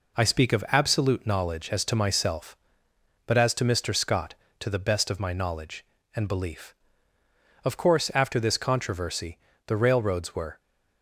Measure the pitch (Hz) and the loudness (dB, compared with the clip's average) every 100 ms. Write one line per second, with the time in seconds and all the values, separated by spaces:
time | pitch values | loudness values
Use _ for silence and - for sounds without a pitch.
0 | _ - 113 - 123 107 - 135 143 - | _ 0 2 4 2 2 2 2 2 2
1 | 135 120 110 98 87 82 - 104 - 113 | 2 0 0 0 0 -4 -4 -4 0 0
2 | 101 - 95 80 - - _ _ _ _ | 2 0 -2 -4 -10 -20 _ _ _ _
3 | _ _ - 120 120 - 120 117 - 104 | _ _ 0 4 4 2 2 2 0 -4
4 | - 101 78 - _ _ - 98 95 107 | 0 -2 -2 -16 _ _ -4 -2 0 0
5 | - 95 95 90 90 82 78 - _ _ | -2 -2 -4 -2 -4 -4 -10 -16 _ _
6 | _ - 101 95 90 - - _ _ _ | _ -6 -2 -2 -4 -8 -18 _ _ _
7 | _ _ _ _ _ _ 131 - 180 160 | _ _ _ _ _ _ -6 0 2 4
8 | - 135 131 127 110 - - 127 - 90 | 2 0 2 0 0 -2 0 -2 -2 -6
9 | 85 - 85 - _ _ - 107 120 127 | -6 -6 -10 -14 _ _ -4 2 4 4
10 | 104 90 87 92 80 - _ _ _ _ | 2 -2 -4 -8 -8 -12 _ _ _ _